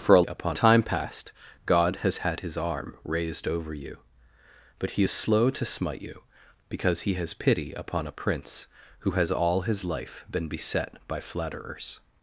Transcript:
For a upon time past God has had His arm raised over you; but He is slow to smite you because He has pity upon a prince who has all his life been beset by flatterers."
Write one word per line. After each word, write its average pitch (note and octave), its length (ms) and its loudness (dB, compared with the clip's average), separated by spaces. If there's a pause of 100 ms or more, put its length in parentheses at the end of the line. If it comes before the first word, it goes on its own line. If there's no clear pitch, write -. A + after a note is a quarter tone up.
For G2+ 140 8
a F2+ 80 10
upon E2+ 340 -4
time A2+ 300 6
past - 480 -4 (340)
God F2 380 4
has G2 140 2
had E2 240 -4
His E2 140 -6
arm D#2+ 480 -4
raised E2 440 -2
over D#2+ 260 -4
you; C#2 240 -10 (800)
but - 140 -2
He G2 120 2
is F#2+ 80 4
slow A2 400 4
to - 140 -4
smite - 380 -2
you - 220 -14 (440)
because - 340 0
He G2 120 0
has F2 180 -2
pity D#2 400 0
upon - 340 -6
a D2 60 -8
prince - 540 -4 (340)
who F#2+ 120 -2
has E2+ 200 0
all E2+ 300 2
his G#2 200 -2
life D#2+ 480 -6
been E2 200 -4
beset - 480 -2 (100)
by D2+ 140 -4
flatterers." - 760 -8 (220)